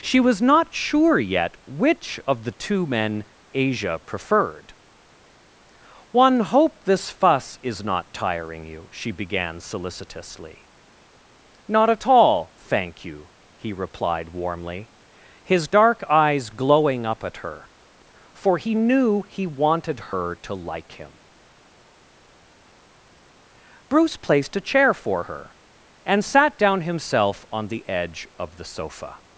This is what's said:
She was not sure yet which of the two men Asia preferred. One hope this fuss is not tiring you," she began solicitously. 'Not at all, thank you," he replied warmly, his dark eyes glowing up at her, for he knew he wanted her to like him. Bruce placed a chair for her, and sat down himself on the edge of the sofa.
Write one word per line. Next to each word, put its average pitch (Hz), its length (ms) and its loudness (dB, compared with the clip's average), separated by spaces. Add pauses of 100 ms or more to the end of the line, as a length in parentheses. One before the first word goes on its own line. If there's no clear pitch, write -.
She - 180 2
was 240 220 2
not 294 320 2
sure 302 460 2
yet 90 460 0
which 202 600 -2
of 123 180 -2
the 113 80 -4
two 185 360 -4
men 107 360 -2 (300)
Asia 110 500 -2
preferred. 107 720 -2 (1400)
One 254 300 6
hope 269 440 2
this 190 240 0
fuss 151 520 2
is 104 220 -6
not 95 300 -4
tiring 82 520 -6
you," 80 260 -16
she - 200 -8
began 87 480 -6
solicitously. 87 1080 -14 (1000)
'Not 220 220 4
at 226 180 -2
all, 143 500 4
thank 92 480 -4
you," 76 240 -14 (260)
he 110 160 -8
replied 85 580 -6
warmly, 87 600 -8 (540)
his 175 240 0
dark 220 420 4
eyes 147 420 2
glowing 131 560 2
up 110 180 -4
at 92 140 -8
her, 76 320 -12 (640)
for 185 260 0
he 220 160 -4
knew 226 500 2
he - 220 -6
wanted 151 680 -2
her 87 240 -4
to - 180 -10
like 82 400 -10
him. - 260 -20 (2750)
Bruce 320 280 2
placed - 380 0
a 196 60 -2
chair 269 320 2
for 92 320 -4
her, 73 320 -14 (480)
and 202 180 0
sat 285 340 2
down 196 260 2
himself 135 680 0
on 110 160 -6
the 110 220 -10
edge 87 480 -6
of 85 200 -10
the 85 80 -16
sofa. - 560 -12 (160)